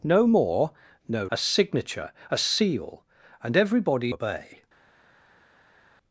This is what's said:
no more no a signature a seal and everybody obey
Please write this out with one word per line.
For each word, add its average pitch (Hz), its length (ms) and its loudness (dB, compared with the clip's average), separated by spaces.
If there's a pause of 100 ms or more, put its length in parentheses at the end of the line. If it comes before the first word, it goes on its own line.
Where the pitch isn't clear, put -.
no 185 220 4
more 147 460 4 (360)
no 110 240 -4
a - 60 -2
signature - 760 -2 (180)
a - 80 -2
seal 123 680 -2 (380)
and 120 140 -2
everybody 175 580 0
obey - 540 -8 (1500)